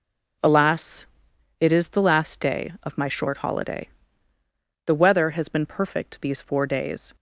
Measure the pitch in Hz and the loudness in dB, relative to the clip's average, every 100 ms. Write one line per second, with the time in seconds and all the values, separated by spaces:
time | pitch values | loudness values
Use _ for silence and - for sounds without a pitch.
0 | _ _ _ _ 151 151 151 160 - - | _ _ _ _ 4 6 4 0 -6 -20
1 | - _ _ _ _ _ 165 165 170 202 | -20 _ _ _ _ _ 2 2 0 0
2 | 190 156 160 - 147 - - 170 156 - | 2 2 0 -4 -4 -4 -8 -10 -10 -6
3 | 139 - 135 143 - 50 - - - _ | -6 -4 -6 -4 -4 -4 -6 -8 -12 _
4 | _ _ _ _ _ _ _ _ - 151 | _ _ _ _ _ _ _ _ -2 4
5 | 180 185 160 156 156 156 156 - 196 - | 4 4 0 -2 -4 -2 -4 -4 -4 -4
6 | - - 139 139 - 143 139 135 143 - | -8 -8 -6 -6 -2 -2 0 -2 -4 -8
7 | - _ | -12 _